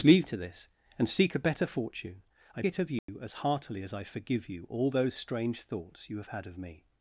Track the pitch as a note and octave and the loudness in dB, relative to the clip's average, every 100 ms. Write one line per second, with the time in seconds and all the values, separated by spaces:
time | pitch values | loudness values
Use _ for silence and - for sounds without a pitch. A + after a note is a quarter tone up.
0 | D3 F#3 - G#2 F2 - - _ _ - | 10 8 6 -6 -6 -10 -18 _ _ 0
1 | A#2+ - F#3+ D3 E3 - F3+ - A2+ - | 2 4 4 4 0 0 -2 -2 -4 -6
2 | - G2 _ _ - - G3 F3 E3 B2 | -12 -14 _ _ -14 -2 -2 0 -2 -4
3 | - G#2 B2 - D3 C#3+ - G2+ F#2+ G2+ | -6 -10 -10 -2 0 0 -2 -8 -6 -8
4 | G2 A2+ - B2 - F2+ - A#2 C3+ C3 | -8 -10 -2 -2 -2 -10 -6 0 2 2
5 | B2+ - - A#2+ A#2 A#2 - G#2 E2+ - | 0 -2 -4 -2 0 -2 -6 -8 -8 -16
6 | - G#2 G2+ G#2 F#2 F2+ F2+ D#2+ _ _ | -10 -10 -8 -8 -8 -10 -10 -12 _ _